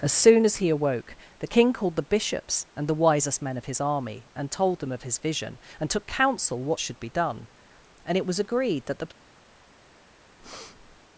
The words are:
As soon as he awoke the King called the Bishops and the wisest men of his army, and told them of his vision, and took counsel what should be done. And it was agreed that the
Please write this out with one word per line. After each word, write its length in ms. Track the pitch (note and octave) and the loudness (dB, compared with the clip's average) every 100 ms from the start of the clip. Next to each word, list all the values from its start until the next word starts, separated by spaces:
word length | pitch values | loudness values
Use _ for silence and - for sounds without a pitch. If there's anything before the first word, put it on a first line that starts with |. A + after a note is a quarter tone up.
As 100 | D3 | 0
soon 340 | - A3+ A3+ | 6 8 8
as 100 | A3 | 6
he 140 | - F3 | 2 0
awoke 460 | D3 C#3+ A#2+ - - - - | 2 0 -2 -6 -20 -20 -12
the 80 | D#3 | 2
King 260 | A#3 A#3+ | 4 4
called 220 | A#3+ F#3+ | 4 -2
the 60 | D#3+ | -2
Bishops 640 | C#3+ G#3+ - - - - - | 0 -2 0 -6 -4 -6 -6
and 120 | - D3 | -6 -2
the 80 | |
wisest 460 | D#3 D#3+ D3+ C#3+ - | 4 4 4 0 -4
men 160 | C#3 B2+ | -4 -6
of 80 | |
his 160 | - B2+ | -6 -4
army, 440 | C#3+ D3 A#2+ A2 - | -2 -2 -4 -10 -14
and 160 | - C#3 | -8 -8
told 280 | - F#3+ F3+ | 0 0 0
them 120 | C3+ | -4
of 120 | B2+ | -6
his 140 | B2+ A#2+ | -6 -4
vision, 420 | D#3 D3+ A2 A2+ - - | -2 -4 -6 -12 -20 -8
and 100 | D#3 | -2
took 180 | G#3 - | -2 -4
counsel 560 | - C4+ A3+ - B2 | 0 0 0 -4 -4
what 160 | C3+ D#3 | -2 -4
should 220 | - B2 | -4 -8
be 100 | A#2 | -6
done. 380 | E3+ E3 A2+ - - - - - - - | -4 -4 -6 -14 -20 -20 -20 -20 -18 -2
And 100 | F3+ | -2
it 100 | F3+ | 0
was 120 | F3+ | -2
agreed 480 | G3+ A#3+ C4 D3+ - | -2 -2 0 -2 -4
that 120 | - | -8
the 80 | E3 - - - - - - - - - - - - - - - - - - - - | -8 -12 -20 -20 -20 -20 -20 -20 -20 -20 -20 -20 -20 -20 -18 -18 -18 -20 -20 -20 -20